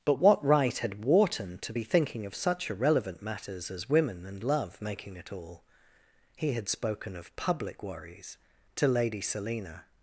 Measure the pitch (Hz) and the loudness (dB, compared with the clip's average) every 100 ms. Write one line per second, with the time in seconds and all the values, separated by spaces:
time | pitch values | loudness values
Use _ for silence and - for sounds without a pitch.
0 | - 135 180 208 139 147 131 - 110 101 | 2 6 6 6 6 6 4 0 -4 -2
1 | 113 180 208 - 95 90 - 117 110 175 | 4 6 6 0 -8 -8 -6 -6 2 2
2 | 143 117 101 - 185 180 - 95 135 143 | 2 -4 -8 -2 -2 -2 -4 0 4 4
3 | 104 87 104 104 - 92 85 92 82 151 | 0 -8 -8 -8 -8 -10 -8 -8 2 2
4 | 147 90 92 95 117 147 95 - 107 101 | 2 -4 -10 -6 0 0 -2 -6 -6 -6
5 | 104 90 - 95 85 87 _ _ _ _ | -10 -14 -10 -10 -10 -14 _ _ _ _
6 | _ _ _ - 156 117 101 - 110 107 | _ _ _ -4 -2 -2 -4 -2 -2 -2
7 | - 90 - - - 165 95 - 98 82 | -6 -10 -12 -4 -2 -2 -4 -8 -10 -8
8 | 85 87 - - _ _ _ - 139 123 | -12 -16 -18 -18 _ _ _ 0 2 4
9 | 117 104 - 107 104 117 90 80 - _ | 2 -2 -6 -4 -4 -4 -6 -12 -20 _